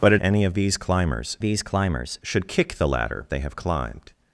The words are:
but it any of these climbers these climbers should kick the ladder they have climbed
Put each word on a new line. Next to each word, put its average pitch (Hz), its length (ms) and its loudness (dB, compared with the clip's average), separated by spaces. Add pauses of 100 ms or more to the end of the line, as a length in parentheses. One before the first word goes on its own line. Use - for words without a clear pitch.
but 104 120 8
it 101 80 4
any 101 240 4
of 92 100 2
these 98 220 0
climbers 85 640 -2
these 107 200 -2
climbers 87 600 -2
should - 240 -2
kick - 280 -2
the 87 120 0
ladder 57 440 -2
they 69 80 -2
have 71 160 -6
climbed 64 560 -6 (240)